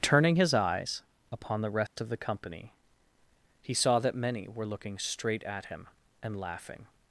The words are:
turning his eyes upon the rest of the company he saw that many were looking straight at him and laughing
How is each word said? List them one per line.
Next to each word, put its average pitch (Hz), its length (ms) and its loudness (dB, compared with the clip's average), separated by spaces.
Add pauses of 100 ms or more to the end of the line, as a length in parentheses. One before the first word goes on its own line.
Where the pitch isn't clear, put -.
turning 160 340 6
his 175 180 4
eyes 95 480 0 (300)
upon - 300 -4
the 107 80 0
rest 107 320 -2
of 113 80 -4
the 117 80 -2
company 98 540 -6 (880)
he - 120 -4
saw 120 260 6
that 123 160 2
many 120 380 -2
were 110 120 -4
looking 104 320 -6
straight - 460 -2
at 101 220 -6
him 85 220 -12 (360)
and 107 160 -4
laughing 87 460 -8 (240)